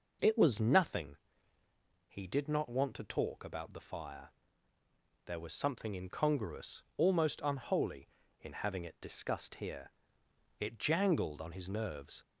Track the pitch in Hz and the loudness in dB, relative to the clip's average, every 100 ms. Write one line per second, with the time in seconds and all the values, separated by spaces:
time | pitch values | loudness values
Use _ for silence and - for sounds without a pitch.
0 | _ _ 143 220 165 107 110 170 - 90 | _ _ 4 6 6 6 6 6 4 -4
1 | 69 71 _ _ _ _ _ _ _ _ | -6 -14 _ _ _ _ _ _ _ _
2 | _ - 92 135 143 151 147 120 135 - | _ -10 -2 -2 2 0 0 0 0 -2
3 | 110 - 101 67 85 80 80 82 - 87 | -4 0 0 -2 -8 -6 -8 -12 -8 -8
4 | 76 69 69 _ _ _ _ _ _ _ | -6 -10 -14 _ _ _ _ _ _ _
5 | _ _ - 85 82 - 143 123 110 95 | _ _ -6 -6 -4 -2 -2 0 -4 -4
6 | 92 - 151 143 95 71 - - _ - | -6 0 2 2 -2 -6 -8 -12 _ 0
7 | 180 180 156 - 147 139 - 180 110 71 | 2 4 2 0 -2 -2 0 2 2 -2
8 | - _ _ _ 78 73 104 92 85 - | -14 _ _ _ -12 -4 -2 -2 -6 -8
9 | 87 - - 117 - - 98 73 69 _ | -10 -6 -4 -4 -4 -6 -6 -6 -12 _
10 | _ _ _ _ _ _ 107 117 - 165 | _ _ _ _ _ _ -6 -4 0 2
11 | 202 135 85 73 82 87 90 104 104 73 | 4 4 2 -2 -8 -6 -4 -2 -2 -4
12 | 69 - _ _ | -8 -12 _ _